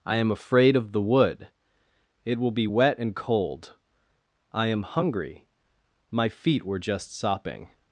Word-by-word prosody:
I 110 - 0
am 115 -1 +2
afraid 125 +5 +5
of 115 -5 0
the 105 - 0
wood! 125 +6 +3 0.8
It 120 +1 -2
will 125 0 0
be 115 0 0
wet 120 +6 +3
and 115 -4 -4
cold! - - -3 0.8
I 110 0 0
am 110 -2 -1
hungry! - - -4 0.7
My 115 0 +1
feet 135 - -1
were 95 0 -4
just 95 -1 -6
sopping!" - - -5
115 Hz, 150 wpm, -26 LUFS, 105-125 Hz, 0.8 s, afraid